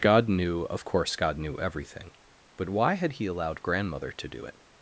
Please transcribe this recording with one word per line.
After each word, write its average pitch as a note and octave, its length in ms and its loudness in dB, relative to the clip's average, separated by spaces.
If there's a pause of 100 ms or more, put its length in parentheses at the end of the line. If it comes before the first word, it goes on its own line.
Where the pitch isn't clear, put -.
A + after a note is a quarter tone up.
God A2 260 8
knew, F2 360 2
of - 200 -4
course - 320 0
God D#2 240 0
knew D2+ 220 -6
everything, F2 520 -6 (440)
but F2+ 140 -4
why A2+ 240 2
had E3+ 200 -2
He G#2+ 120 -2
allowed E2+ 360 -2
Grandmother E2+ 500 -2
to - 160 -10
do A#1 180 -10
it? - 120 -12 (260)